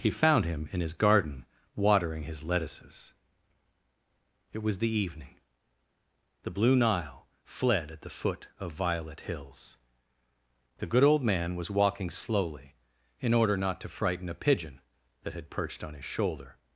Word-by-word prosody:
He -, -, +3 dB
found 155 Hz, -, +5 dB
him 80 Hz, -2 st, -4 dB
in 90 Hz, -, -2 dB
his 80 Hz, -1 st, -3 dB
garden 80 Hz, -10 st, +4 dB, 0.3 s
watering 95 Hz, -7 st, +3 dB
his 80 Hz, -1 st, -8 dB
lettuces. 85 Hz, 0 st, -4 dB, 1.4 s
It 110 Hz, -, -7 dB
was 105 Hz, -3 st, -1 dB
the 115 Hz, +1 st, +1 dB
evening. 85 Hz, -11 st, -3 dB, 1.1 s
The -, -, -6 dB
blue 120 Hz, +6 st, +4 dB
Nile 110 Hz, -, +1 dB, 0.2 s
fled 100 Hz, -12 st, 0 dB
at 80 Hz, 0 st, -14 dB
the -, -, -11 dB
foot -, -, -4 dB
of 95 Hz, -3 st, -6 dB
violet 80 Hz, -1 st, -3 dB
hills. 70 Hz, -6 st, -9 dB, 1.0 s
The -, -, -4 dB
good 125 Hz, +3 st, +4 dB
old 150 Hz, +1 st, +7 dB
man 90 Hz, -7 st, 0 dB
was 90 Hz, +1 st, -4 dB
walking 100 Hz, -2 st, +2 dB
slowly, 80 Hz, -, -2 dB, 0.5 s
in 115 Hz, -, 0 dB
order 115 Hz, -3 st, +4 dB
not 95 Hz, -2 st, -1 dB
to -, -, -7 dB
frighten 90 Hz, 0 st, -2 dB
a 85 Hz, -, -4 dB
pigeon 80 Hz, -, 0 dB, 0.4 s
that -, -, -7 dB
had -, -, -11 dB
perched -, -, -5 dB
on 75 Hz, -, -8 dB
his 75 Hz, -1 st, -14 dB
shoulder. 75 Hz, -, -3 dB
90 Hz, 155 wpm, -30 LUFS, 80-105 Hz, 1.4 s, old